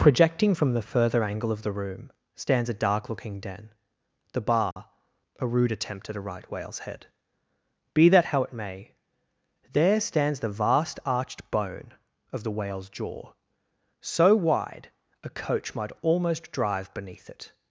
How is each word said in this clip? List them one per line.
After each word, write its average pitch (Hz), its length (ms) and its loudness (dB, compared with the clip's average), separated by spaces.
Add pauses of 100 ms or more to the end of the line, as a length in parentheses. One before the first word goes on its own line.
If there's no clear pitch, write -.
Projecting 165 540 4
from 135 180 0
the 120 80 0
further 117 420 2
angle 107 280 -2
of 107 100 -4
the 107 100 -2
room 98 400 -8 (220)
stands 120 380 0
a 107 100 -4
dark 104 260 0
looking 104 320 -8
den, 101 300 -12 (640)
the 127 80 0
bar, 107 460 0 (520)
a 135 60 -2
rude 123 260 2
attempt 101 380 -6
at 104 60 -6
a 104 60 -4
right 92 280 -10
whale's 95 300 -8
head. - 260 -12 (880)
Be 160 160 8
that 175 160 6
how 139 180 0
it - 80 -6
may, 101 420 -10 (800)
there 185 280 4
stands 147 380 0
the 110 100 -2
vast 113 560 0
arched - 460 -4
bone 95 420 -4 (400)
of 110 100 -6
the 110 60 -2
whale's 101 400 -6
jaw, - 440 -8 (680)
so 190 340 4
wide, 156 540 -2 (340)
a 131 60 -10
coach - 460 -4
might 107 160 -4 (100)
almost 170 500 0
drive 101 440 -2
beneath 95 340 -10
it. - 220 -18 (180)